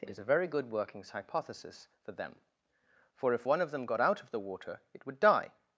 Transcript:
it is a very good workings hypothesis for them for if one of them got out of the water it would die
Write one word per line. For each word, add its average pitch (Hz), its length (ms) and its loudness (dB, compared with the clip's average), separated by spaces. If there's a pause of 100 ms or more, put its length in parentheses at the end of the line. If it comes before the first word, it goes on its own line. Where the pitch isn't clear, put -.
it - 80 -10
is 101 100 -12
a 104 60 -12
very 151 240 2
good 143 240 -4
workings 104 380 -4
hypothesis - 800 -10 (140)
for 104 100 -12
them 82 240 -8 (760)
for 127 180 2
if 120 140 0
one 151 180 4
of 160 80 0
them 135 160 -4
got 113 140 0
out 175 220 4
of - 100 -12
the 113 80 -2
water 95 420 -8 (100)
it - 140 -16
would 135 140 -10
die 170 320 6 (260)